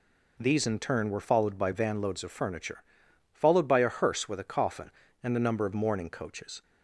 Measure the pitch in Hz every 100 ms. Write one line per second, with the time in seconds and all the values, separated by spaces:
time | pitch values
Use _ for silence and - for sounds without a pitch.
0 | _ _ _ _ 120 151 120 110 - 123
1 | 107 101 - 117 107 101 95 95 113 107
2 | 101 87 87 - 110 82 - - _ _
3 | _ _ _ _ 151 180 139 131 120 -
4 | 165 - - 95 - - 104 - - _
5 | _ _ 123 120 120 110 101 104 110 101
6 | 82 - 78 - - - _ _